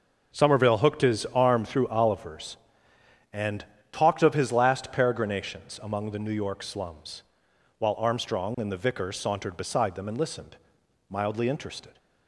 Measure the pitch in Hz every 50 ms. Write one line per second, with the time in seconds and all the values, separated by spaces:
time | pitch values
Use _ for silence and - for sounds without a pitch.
0 | _ _ _ _ _ _ - - 147 147 143 123 127 123 113 98 117 151 - -
1 | 147 127 113 98 - - - 127 127 123 123 117 107 - - 139 123 - 113 110
2 | 117 113 101 95 - 85 76 78 - - - _ _ _ _ _ _ _ _ _
3 | _ _ _ _ _ _ - 104 107 107 104 101 - - _ _ _ _ - -
4 | 156 165 175 - 165 151 131 151 135 107 120 120 120 131 131 - - - - -
5 | 127 123 120 113 113 104 101 95 92 - - 87 - - - - - 104 104 104
6 | 107 110 104 104 107 107 110 107 101 98 98 - - - - 101 95 85 78 76
7 | _ - - - _ _ _ _ _ _ _ _ _ _ _ _ 110 107 - -
8 | 110 117 117 120 - - 117 95 90 104 120 123 110 101 95 90 92 127 - -
9 | 95 92 101 - - 104 101 95 - 101 87 - 92 - - 135 117 98 85 95
10 | 95 104 107 123 160 151 - - - - - - _ _ _ _ _ _ _ _
11 | _ _ 95 101 104 104 107 110 120 120 139 - - 92 - - - - _ _
12 | _ _ _ _ _